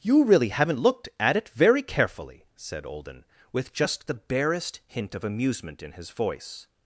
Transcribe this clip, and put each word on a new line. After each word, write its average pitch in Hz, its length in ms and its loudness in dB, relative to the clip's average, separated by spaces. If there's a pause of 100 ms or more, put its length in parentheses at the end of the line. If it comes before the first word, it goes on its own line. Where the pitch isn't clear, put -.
"You 285 200 6
really 175 260 6
haven't 147 300 0
looked 240 300 0 (100)
at 127 180 2
it 220 120 -4
very 220 340 4
carefully," 85 640 -4 (100)
said - 300 -12
Olden, 69 380 -14 (280)
with 127 200 -6
just - 360 -4
the 143 80 -6
barest 147 720 -4
hint 107 260 -8
of 95 100 -8
amusement 107 600 -6
in 73 80 -14
his 85 180 -16
voice. - 580 -8 (180)